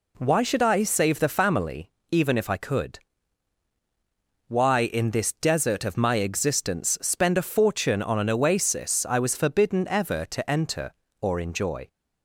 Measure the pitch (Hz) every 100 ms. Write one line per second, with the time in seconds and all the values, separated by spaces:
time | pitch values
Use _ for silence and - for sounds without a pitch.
0 | _ _ 127 175 240 254 240 196 214 -
1 | 156 151 147 - 196 135 82 69 82 _
2 | _ 165 139 120 107 95 - 120 69 -
3 | _ _ _ _ _ _ _ _ _ _
4 | _ _ _ _ _ 117 131 127 117 117
5 | 113 110 101 - 156 160 127 101 104 117
6 | 117 117 98 98 143 139 - 85 - -
7 | - - 180 180 - - 214 - - 101
8 | 104 107 104 113 147 190 - - - -
9 | - 123 127 - 156 196 208 190 185 202
10 | 190 80 - - - 147 160 - 65 _
11 | _ _ 101 87 85 85 95 67 65 _
12 | _ _